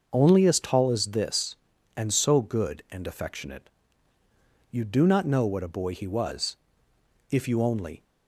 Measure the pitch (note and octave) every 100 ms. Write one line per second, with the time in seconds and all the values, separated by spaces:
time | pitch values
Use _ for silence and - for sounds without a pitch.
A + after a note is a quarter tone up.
0 | _ B2+ D3 F#3+ F#3+ D#3 - C3 C3 A#2
1 | G2+ G#2+ G2 - - - _ _ _ -
2 | G#2+ - - D3 G#2 A2+ F2 D2+ - F#2+
3 | F2 - D#2 - C#2+ C2+ _ _ _ _
4 | _ _ _ _ _ _ _ A#2+ G#2+ A#2+
5 | F3 G3 D3+ C3+ A2 G2 F2+ G2 F#2 F2+
6 | F#2+ A2 G#2 C#2+ - - _ _ _ _
7 | _ _ _ C#3 B2 A2+ A#2 A2+ E2+ D#2+
8 | _ _